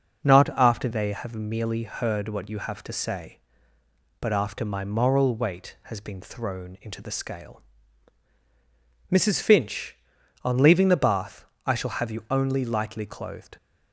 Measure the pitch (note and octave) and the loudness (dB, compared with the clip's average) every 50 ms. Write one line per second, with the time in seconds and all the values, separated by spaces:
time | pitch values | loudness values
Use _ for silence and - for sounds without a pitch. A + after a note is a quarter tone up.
0 | _ _ _ _ - C#3 C3+ C#3 C#3 - - - B2+ A#2+ A#2 - - A#2+ A2+ A2 | _ _ _ _ 4 8 8 8 8 4 2 4 4 4 4 2 -2 -2 -2 -2
1 | G#2+ G#2 G2+ - - A#2+ A#2 A2 G#2+ G#2+ A2+ A2+ A2+ A2+ A2+ A#2 A2+ G#2 - - | -2 -2 -4 -6 -8 -8 -8 -6 -6 -4 -4 -2 -2 -2 -2 -4 -4 -6 -6 -4
2 | B2 A2+ G#2+ G#2 G2+ A2 G#2 G2+ F#2 G#2+ G#2+ G2+ - - G#2 - - - - - | -2 -2 0 -2 -4 -4 -4 -6 -6 -6 -8 -6 -6 -8 -8 -8 -10 -10 -8 -6
3 | - B2 G2+ F2+ F2 - - _ _ _ _ _ _ _ _ _ _ _ _ _ | -4 -4 -4 -6 -8 -14 -18 _ _ _ _ _ _ _ _ _ _ _ _ _
4 | _ _ _ _ - A2+ G#2+ G2+ G2+ G#2 - - A#2 G#2 G2+ G2 G2 G2+ G#2 A2+ | _ _ _ _ -2 0 0 0 0 -2 -4 -6 -6 -4 -4 -4 -4 -2 0 2
5 | A#2+ C3 C3+ C#3 C#3 C3 A#2 A2 A#2+ G2+ F2 F2+ - - - _ _ - A#2 G2+ | 2 4 4 4 2 2 0 0 -4 -4 -4 -8 -14 -18 -20 _ _ -12 -12 -10
6 | - - G2 F#2+ F#2+ - - B2 A#2 G2+ F#2 F#2 F2+ F2+ F#2 - - A2 G2 - | -8 -10 -10 -10 -12 -14 -10 -6 -6 -6 -6 -6 -8 -12 -14 -14 -14 -14 -14 -12
7 | - - - - - - F#2+ E2+ D#2+ - - - - _ _ _ _ _ _ _ | -10 -10 -10 -8 -8 -8 -10 -10 -12 -16 -18 -20 -20 _ _ _ _ _ _ _
8 | _ _ _ _ _ _ _ _ _ _ _ _ _ _ _ _ _ _ _ _ | _ _ _ _ _ _ _ _ _ _ _ _ _ _ _ _ _ _ _ _
9 | _ _ F3 F#3 - G#3+ F3+ - - - G#3+ E3+ A2 G#2 - - - - - _ | _ _ 2 2 4 2 0 0 6 6 6 6 6 -2 -8 -10 -10 -12 -16 _
10 | _ _ _ _ _ _ _ _ - B2+ B2 B2+ C3+ D#3 E3+ D#3+ F#3+ F#3+ F#3 C#3+ | _ _ _ _ _ _ _ _ -2 -2 2 6 8 8 8 6 6 4 4 4
11 | - A#2 G2+ F#2+ F#2+ - - - - _ _ _ _ C3+ B2+ - - A#2+ - - | 4 2 2 0 -2 -8 -14 -20 -20 _ _ _ _ -2 -2 -2 -2 -6 -4 -4
12 | B2 A2+ A2 G#2+ - _ C3+ C3+ C3+ C3+ C3 C3+ B2+ A#2 A#2 G#2+ G#2+ G#2 - A2 | -4 -4 -4 -8 -4 _ 0 0 0 0 0 -2 -2 0 -2 -2 -2 -4 -6 -8
13 | G#2+ G#2 - - G#2 F#2+ F#2 F2 - - - - _ _ _ _ _ _ | -8 -8 -8 -10 -10 -10 -10 -12 -14 -20 -20 -20 _ _ _ _ _ _